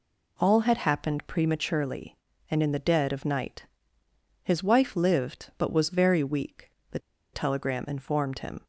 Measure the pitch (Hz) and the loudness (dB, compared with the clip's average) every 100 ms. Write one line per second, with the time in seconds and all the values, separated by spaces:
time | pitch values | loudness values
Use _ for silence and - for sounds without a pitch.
0 | _ _ _ _ 185 220 226 233 - 147 | _ _ _ _ 4 4 4 2 2 0
1 | - 147 - - 160 156 - 156 139 123 | -2 -4 -4 0 0 0 -2 -2 -2 -6
2 | - _ _ _ _ 156 151 143 151 165 | -12 _ _ _ _ 0 0 0 2 2
3 | 139 139 151 139 - - - _ _ _ | 2 -2 -2 -4 -6 -14 -20 _ _ _
4 | _ _ _ _ - 170 185 240 262 180 | _ _ _ _ -2 0 4 2 2 0
5 | 180 160 127 - - _ 160 160 156 180 | 2 2 -2 -10 -20 _ 0 0 0 2
6 | 185 175 139 147 - - - _ _ - | 2 2 0 -2 -4 -12 -20 _ _ -12
7 | _ _ _ - 139 139 139 127 - 143 | _ _ _ -4 -2 -2 -2 -4 -6 -8
8 | - 151 139 135 - - | -2 -2 -2 -6 -8 -10